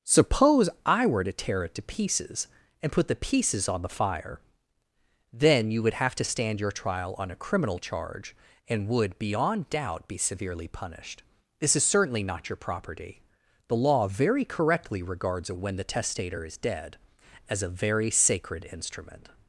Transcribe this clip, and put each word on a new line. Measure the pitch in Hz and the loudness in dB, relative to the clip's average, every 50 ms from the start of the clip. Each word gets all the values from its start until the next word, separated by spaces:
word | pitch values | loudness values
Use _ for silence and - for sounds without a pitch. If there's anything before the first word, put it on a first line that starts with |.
| _ | _
"Suppose | - - 165 147 - - - 269 294 302 269 208 165 - _ _ | 6 6 6 6 6 6 6 6 8 8 6 4 2 0 _ _
I | - 175 220 254 | 2 4 4 4
were | 214 127 98 90 | 2 2 2 0
to | 95 - | -2 -4
tear | - - - 101 95 87 | -4 -4 -2 -2 -2 -2
it | 82 _ | -4 _
to | - | -8
pieces, | - - - - 208 185 - - - - - - - - _ _ _ _ _ _ | -8 -6 -4 -4 -2 0 -2 -2 -4 -4 -6 -8 -8 -8 _ _ _ _ _ _
and | - 151 | -6 0
put | - 175 165 | 0 0 2
the | - 120 | 2 -2
pieces | - - - - 269 226 - - 104 - - | -4 -2 0 0 2 2 2 0 0 0 -2
on | 92 90 87 | -2 -2 -4
the | 92 | -6
fire?"" | - - 110 98 90 80 - - - - _ _ _ _ _ _ _ _ _ _ _ _ _ _ _ _ _ _ - | -2 0 0 0 0 -4 -6 -10 -14 -14 _ _ _ _ _ _ _ _ _ _ _ _ _ _ _ _ _ _ -2
Then | 117 139 156 151 123 110 110 | 4 6 6 6 6 4 2
you | 110 113 107 | 0 2 2
would | 113 - | 2 2
have | - 131 127 - | 2 -2 -2 0
to | - 120 | -2 -4
stand | - - - 117 110 107 101 | -2 -2 -2 -2 -2 -2 -2
your | 104 101 | -2 -2
trial | - - - 104 92 90 90 90 98 - | -4 -2 -4 -4 -2 -2 -4 -6 -6 -6
on | 98 92 | -6 -8
a | - | -8
criminal | - - - - 196 156 107 90 | -10 -4 0 0 2 2 0 -2
charge, | 87 - - - 82 82 82 - - - - - _ - - _ _ _ | -4 -4 -6 -6 -6 -6 -6 -10 -12 -14 -16 -18 _ -20 -20 _ _ _
and | - 120 107 98 | -4 -2 -2 0
would, | 104 123 123 110 95 92 _ | 0 2 2 2 0 -2 _
beyond | 113 104 101 110 139 180 220 214 151 _ | -4 -2 0 0 0 0 0 -2 -4 _
doubt, | - 151 143 101 82 82 - | -4 -4 -2 -4 -6 -6 -8
be | - 101 | -10 -6
severely | 87 - - 101 95 101 92 87 85 82 | -4 -4 -4 -2 -4 -6 -6 -6 -6 -8
punished. | 82 - - 98 87 80 - - - - - _ _ _ _ _ _ _ _ | -10 -10 -10 -10 -10 -12 -14 -14 -14 -16 -16 _ _ _ _ _ _ _ _
This | 156 143 - | 0 2 2
is | 147 - | 4 4
certainly | - - 202 196 143 120 110 98 | 4 4 4 2 2 0 -2 -2
not | 95 87 82 - - | -2 -4 -6 -6 -8
your | 107 | -10
property. | - - - 90 85 - - 82 80 82 87 - - _ _ _ _ _ _ _ _ _ | -8 -6 -6 -6 -6 -6 -10 -12 -12 -12 -14 -16 -18 _ _ _ _ _ _ _ _ _
The | _ 120 | _ 0
law | 117 127 143 143 127 104 | 2 4 4 4 4 2
very | 98 95 98 143 185 254 285 240 | 0 2 2 2 2 4 0 0
correctly | - - - 165 151 170 165 - - 107 95 87 | -2 0 0 2 2 2 2 0 -6 -6 -6 -4
regards | 90 92 90 - 95 90 90 85 - | -6 -6 -4 -2 -2 -2 -2 -4 -6
a | 92 | -6
when | 90 95 101 98 | -4 -4 -4 -4
the | 92 98 | -4 -6
testator | - - 123 107 - - - 98 87 87 85 80 | -4 -4 -4 -4 -2 -4 -4 -4 -4 -6 -8 -10
is | 78 - | -10 -10
dead, | - - 120 98 78 78 78 - - - _ _ _ _ - - - _ - | -4 -4 -4 -4 -4 -8 -12 -16 -20 -20 _ _ _ _ -20 -20 -20 _ -6
as | 107 101 98 | -4 -2 -2
a | 90 | -4
very | 90 90 107 107 110 110 110 113 | -4 -2 0 2 2 2 2 2
sacred | - - - - 113 90 - - 85 82 - - | 2 4 4 4 2 0 -2 -8 -10 -10 -10 -12
instrument." | - 80 - - - - 80 78 78 78 - - - _ _ | -12 -10 -10 -10 -12 -12 -16 -16 -18 -20 -20 -20 -20 _ _